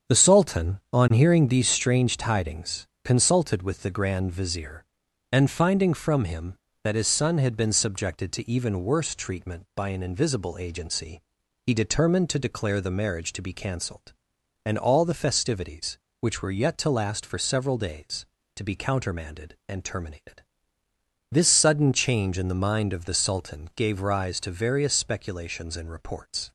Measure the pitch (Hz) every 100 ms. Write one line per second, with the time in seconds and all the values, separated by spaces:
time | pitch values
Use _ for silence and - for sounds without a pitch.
0 | _ 127 - 202 170 - 85 98 _ 123
1 | 123 113 156 170 131 127 117 - 127 127
2 | 123 - 113 107 82 80 - - - _
3 | - 123 - 180 160 95 92 92 101 92
4 | 98 95 92 87 90 85 76 73 _ _
5 | _ _ _ 131 139 - 170 196 190 160
6 | - 147 95 80 85 - _ _ 107 107
7 | 104 - 151 170 131 110 110 104 113 101
8 | 95 - 95 - - 123 120 95 90 160
9 | 151 - - 90 - 87 - - 98 95
10 | 92 92 160 127 92 85 90 85 82 -
11 | 80 82 _ _ _ _ - 113 107 -
12 | 165 180 175 147 123 - 107 101 92 95
13 | 107 85 82 - 92 - 101 87 - -
14 | - _ _ _ _ _ 110 107 117 139
15 | 170 - 147 - - 101 80 78 - -
16 | _ _ 117 - 98 98 143 - 160 120
17 | 104 104 - 104 - 135 135 127 98 76
18 | - - - _ _ - 101 95 - 131
19 | 101 85 78 78 76 - - 98 - 95
20 | 82 76 - - _ _ _ _ _ _
21 | _ _ _ 139 175 - 156 151 143 123
22 | - 117 95 92 92 92 101 107 104 92
23 | 87 92 - 95 - 73 80 - 110 98
24 | 98 98 92 85 - 87 113 139 143 -
25 | - 107 - 90 85 - 85 82 80 80
26 | - - - - -